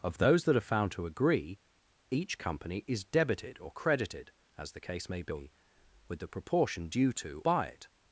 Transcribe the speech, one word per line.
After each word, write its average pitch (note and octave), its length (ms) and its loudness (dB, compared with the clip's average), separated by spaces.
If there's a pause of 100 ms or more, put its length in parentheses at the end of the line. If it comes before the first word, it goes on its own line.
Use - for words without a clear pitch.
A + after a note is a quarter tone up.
Of F2+ 140 -2
those E3 280 6
that D3 100 6
are A2+ 140 2
found G#2+ 240 2
to F2+ 120 -4
agree, F#2+ 540 0 (500)
each D#3 300 -2
company F2 480 -4
is A2+ 160 -2
debited B2+ 560 0
or D#2 120 -10
credited, - 600 0 (260)
as D2+ 140 -10
the - 80 -14
case - 300 -8
may F2+ 120 -4
be, D2 300 -8 (560)
with E2 120 -6
the F2+ 80 -8
proportion F#2+ 640 -2
due B2+ 260 2
to D#2 280 -10
by E3 260 2
it. - 220 -16 (240)